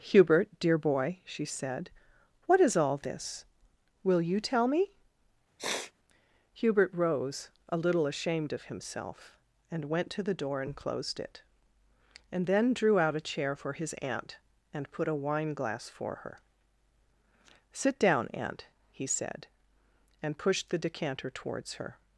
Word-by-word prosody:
"Hubert, 180 Hz, -2 st, +8 dB
dear 165 Hz, -2 st, +4 dB
boy," 155 Hz, +4 st, 0 dB
she 150 Hz, -, -6 dB
said, 140 Hz, +3 st, -5 dB, 0.6 s
"what 370 Hz, +2 st, +8 dB
is 290 Hz, -, +7 dB
all 140 Hz, -4 st, +4 dB
this? 140 Hz, -, -7 dB, 0.6 s
Will 185 Hz, -2 st, +5 dB
you 175 Hz, +5 st, +1 dB
tell 235 Hz, 0 st, +3 dB
me?" 375 Hz, +9 st, +2 dB, 1.6 s
Hubert 205 Hz, -6 st, +4 dB
rose, 165 Hz, -5 st, -1 dB, 0.2 s
a 170 Hz, -, 0 dB
little 170 Hz, -2 st, +3 dB
ashamed 155 Hz, +1 st, -2 dB
of -, -, -6 dB
himself, -, -, -10 dB, 0.4 s
and 160 Hz, -3 st, -4 dB
went 165 Hz, +4 st, -1 dB
to 205 Hz, -, -3 dB
the 200 Hz, 0 st, -1 dB
door 140 Hz, -4 st, -3 dB
and 140 Hz, +1 st, -6 dB
closed -, -, -4 dB
it; -, -, -10 dB, 0.9 s
and 180 Hz, 0 st, -2 dB
then 210 Hz, +7 st, +5 dB
drew 215 Hz, -4 st, +5 dB
out 155 Hz, -1 st, +3 dB
a 155 Hz, -, -4 dB
chair 140 Hz, -3 st, -1 dB
for 140 Hz, -1 st, -6 dB
his 155 Hz, +2 st, -5 dB
aunt, 125 Hz, -5 st, -6 dB, 0.3 s
and 145 Hz, -3 st, -8 dB
put 165 Hz, -1 st, -3 dB
a 155 Hz, -1 st, 0 dB
wine 150 Hz, +1 st, -1 dB
glass 135 Hz, -, -4 dB
for -, -, -8 dB
her. -, -, -13 dB, 1.3 s
"Sit 275 Hz, -1 st, +1 dB
down, -, -, +5 dB
aunt," -, -, -7 dB, 0.2 s
he -, -, -7 dB
said, -, -, -2 dB, 0.7 s
and 150 Hz, 0 st, -4 dB
pushed 190 Hz, -1 st, +1 dB
the 180 Hz, -, +1 dB
decanter 160 Hz, -6 st, -4 dB
towards -, -, -7 dB
her. -, -, -11 dB
165 Hz, 150 wpm, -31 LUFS, 145-190 Hz, 1.6 s, Hubert